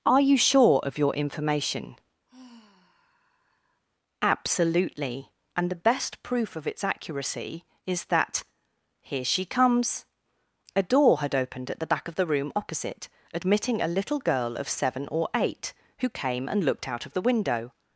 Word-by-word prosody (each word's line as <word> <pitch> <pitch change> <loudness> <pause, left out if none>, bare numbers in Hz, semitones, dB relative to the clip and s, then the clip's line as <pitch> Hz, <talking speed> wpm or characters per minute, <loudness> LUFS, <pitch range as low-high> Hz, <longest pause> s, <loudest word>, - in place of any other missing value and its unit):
"Are 270 - +7
you 280 0 +6
sure 255 - +7
of 140 - -5
your 145 -1 +2
information?" 150 0 -2 2.3
"Absolutely. 165 -7 +1 0.2
And 175 0 0
the 175 -2 -6
best 235 +4 +1
proof 235 -8 -2
of 155 - -8
its - - -4
accuracy 165 -2 -4 0.2
is 180 -2 -2
that - - +1 0.6
here 130 -2 -6
she 185 +8 +2
comes." 245 +3 +2 0.7
A 195 - +4
door 250 - +5
had 145 -1 -2
opened 130 0 -2
at - - -6
the 160 - -4
back - - -1
of 165 - -10
the 185 +1 +1
room 145 -2 0
opposite, 210 - -5 0.3
admitting 210 +4 +1
a 170 - -1
little 270 +10 -1
girl 120 - -1
of 140 - -5
seven 130 +2 -1
or 165 +1 -1
eight, - - -1 0.2
who 255 - 0
came 130 - -3
and 205 -4 0
looked 135 - -1
out 120 -1 -5
of 140 - -14
the 185 - -3
window. 165 - 0
165 Hz, 155 wpm, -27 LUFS, 140-210 Hz, 2.3 s, Are